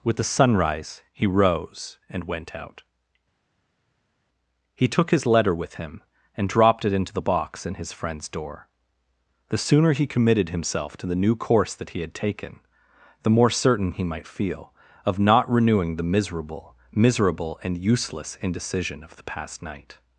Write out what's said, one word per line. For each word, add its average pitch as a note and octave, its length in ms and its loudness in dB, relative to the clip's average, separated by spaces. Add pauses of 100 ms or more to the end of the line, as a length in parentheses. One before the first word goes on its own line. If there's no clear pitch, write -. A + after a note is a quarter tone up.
With A2+ 140 0
the A#2 80 -2
sunrise F2+ 760 0 (100)
he - 160 -2
rose F2+ 720 0 (120)
and F#2 140 -8
went E2 320 -8
out. - 280 -14 (1900)
He B2+ 120 0
took E3+ 220 0
his D#3 160 2
letter A2+ 260 4
with E2 220 -6
him, E2 280 -12 (360)
and G2+ 100 -2
dropped A2+ 380 4
it G2 80 2
into F#2+ 180 -2
the - 80 -4
box F2 480 -4
in E2 100 -6
his E2+ 180 -12
friend's D#2+ 340 -8
door. D2+ 400 -12 (800)
The G#2+ 100 -2
sooner D3+ 360 4
he C#3 120 0
committed A2+ 440 2
himself D#2+ 480 -6
to - 80 -12
the F2+ 100 -2
new G#2 200 2
course A2 380 2
that - 160 -14
he F2 120 -8
had D#2+ 120 -10
taken, - 460 -8 (640)
the A2 100 4
more A#2 160 6
certain G#2 440 0
he F#2+ 100 -6
might E2 240 -8
feel D#2 460 -6 (320)
of F#2 120 0
not G#2+ 320 4
renewing A2 460 2
the E2 80 -4
miserable E2+ 720 -4 (160)
miserable F#2+ 720 2
and F2+ 140 -4
useless F2+ 640 -4
indecision F2+ 600 -6
of - 140 -20
the - 80 -20
past - 380 -12
night. D2 380 -16 (200)